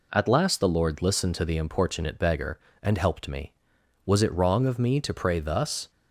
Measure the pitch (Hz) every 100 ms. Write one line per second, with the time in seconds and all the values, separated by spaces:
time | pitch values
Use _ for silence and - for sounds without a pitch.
0 | _ 104 104 135 185 - 95 82 82 76
1 | 90 - 92 85 82 80 78 - 87 -
2 | 76 - 85 78 71 - _ _ 98 101
3 | 92 - - 69 - _ _ _ _ _
4 | - 101 110 85 90 104 131 123 120 139
5 | - 101 92 85 76 95 147 - - _
6 | _